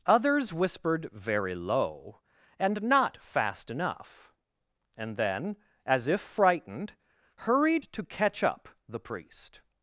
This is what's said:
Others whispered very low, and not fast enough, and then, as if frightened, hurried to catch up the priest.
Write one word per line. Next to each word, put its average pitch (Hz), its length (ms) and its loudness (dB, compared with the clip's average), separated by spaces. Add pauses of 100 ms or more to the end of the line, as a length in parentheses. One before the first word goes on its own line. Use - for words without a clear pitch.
Others 247 460 4
whispered 160 600 -2
very 101 440 -2
low, 87 640 -2 (380)
and 196 240 0
not 254 360 2
fast - 520 -2
enough, - 640 -8 (640)
and 110 200 -6
then, 113 400 -2 (280)
as 127 220 2
if 180 140 0
frightened, 180 720 0 (440)
hurried 294 460 2
to - 220 -10
catch - 400 -2
up - 260 -2 (180)
the 110 120 -8
priest. - 600 -12 (220)